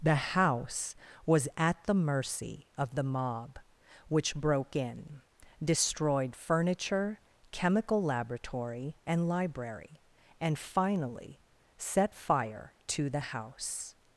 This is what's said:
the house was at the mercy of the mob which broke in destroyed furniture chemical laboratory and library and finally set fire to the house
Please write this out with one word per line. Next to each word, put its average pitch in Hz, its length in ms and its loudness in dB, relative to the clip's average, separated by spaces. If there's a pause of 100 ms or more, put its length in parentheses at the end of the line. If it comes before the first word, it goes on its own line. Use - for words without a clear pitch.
the 156 280 4
house 139 640 0 (320)
was 160 300 6
at 165 280 2
the 208 100 2
mercy 143 720 0 (100)
of 131 180 -4
the 139 80 0
mob 127 560 -4 (480)
which 151 280 2
broke 147 420 0
in 127 420 -6 (440)
destroyed 143 720 0
furniture 180 840 0 (320)
chemical 208 500 2
laboratory 123 920 -4 (100)
and 170 220 2
library 156 720 -4 (400)
and 160 180 0
finally 185 840 -2 (360)
set - 380 0
fire 113 600 -2 (160)
to 143 200 0
the 143 240 -4
house - 600 -10 (200)